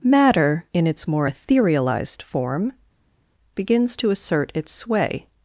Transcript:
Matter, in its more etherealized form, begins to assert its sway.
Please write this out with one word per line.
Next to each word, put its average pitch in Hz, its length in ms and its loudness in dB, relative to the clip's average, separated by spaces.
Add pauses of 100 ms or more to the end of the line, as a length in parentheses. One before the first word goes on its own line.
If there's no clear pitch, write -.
Matter, 240 680 4
in 170 140 2
its 160 220 -2
more 151 180 0
etherealized 143 960 0
form, 147 520 -4 (800)
begins 233 440 0
to 226 120 -2
assert 170 460 -2
its 160 160 -6
sway. - 560 -4 (180)